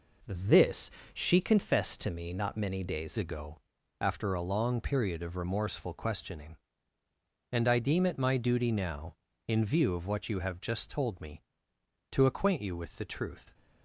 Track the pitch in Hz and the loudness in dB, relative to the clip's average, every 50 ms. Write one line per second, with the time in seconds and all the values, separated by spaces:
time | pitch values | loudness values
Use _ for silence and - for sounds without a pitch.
0 | _ _ _ _ - - 95 87 92 101 143 185 143 82 - - - - - - | _ _ _ _ -10 -8 -6 -2 4 6 8 8 8 6 4 -2 -2 -2 -4 -12
1 | - - - - - - 175 185 - - 220 202 - - 143 107 98 - - - | -20 -16 -8 -4 2 4 4 4 6 4 2 2 4 2 2 2 2 0 -2 0
2 | - 104 85 82 85 85 87 95 104 98 - 110 104 95 98 95 92 90 87 78 | -2 -4 -2 -4 -6 -6 -4 -2 -4 -2 -2 -2 -2 -2 -2 -2 -2 -4 -4 -4
3 | 80 82 - 113 92 80 82 76 76 76 76 _ _ _ _ _ _ _ _ _ | -4 -4 -4 -4 -4 -4 -6 -6 -6 -10 -12 _ _ _ _ _ _ _ _ _
4 | - 98 - - - 101 95 87 87 90 98 107 117 123 123 117 - - 143 135 | -2 -2 -2 -2 -2 -2 -2 -2 -2 -2 0 0 0 0 0 -2 -2 -2 0 0
5 | 113 95 85 80 85 85 85 92 85 90 95 104 107 104 - - - 92 80 - | 0 0 -2 -2 -4 -4 -4 -4 -2 0 0 0 0 -2 -4 -6 -8 -10 -10 -4
6 | - 110 107 - - - 92 78 76 80 78 _ _ _ _ _ _ _ _ _ | -4 -4 -4 -4 -6 -8 -10 -10 -10 -14 -16 _ _ _ _ _ _ _ _ _
7 | _ _ _ _ _ _ _ _ _ _ - 117 117 120 120 123 110 135 156 180 | _ _ _ _ _ _ _ _ _ _ 0 2 2 4 2 2 2 2 2 2
8 | 185 185 - - 131 127 135 131 117 123 120 120 123 117 113 104 95 85 76 71 | 2 0 0 0 0 0 0 2 2 2 2 2 2 2 0 0 0 -2 -4 -6
9 | 76 85 - _ _ _ _ _ _ - 113 110 110 101 135 170 147 101 90 87 | -8 -10 -12 _ _ _ _ _ _ 0 0 2 2 2 2 2 4 2 2 -2
10 | 87 98 104 104 - - 104 92 85 95 87 90 - - 117 - - - - 151 | -2 -2 -4 -4 -2 -4 -4 -2 -2 -4 -4 -4 -6 -4 -4 -4 -4 -6 -4 -2
11 | 135 120 95 90 87 76 76 - _ _ _ _ _ _ _ _ _ _ _ _ | -2 -2 -4 -6 -10 -12 -12 -14 _ _ _ _ _ _ _ _ _ _ _ _
12 | _ _ - - 135 131 - - - 202 185 139 107 95 87 85 85 - - - | _ _ 2 4 4 4 4 2 2 2 2 2 -2 -4 -4 -4 -6 -10 -8 -10
13 | 104 - - - 110 85 76 - - - - _ _ _ _ _ | -8 -6 -4 -6 -6 -6 -8 -14 -20 -20 -20 _ _ _ _ _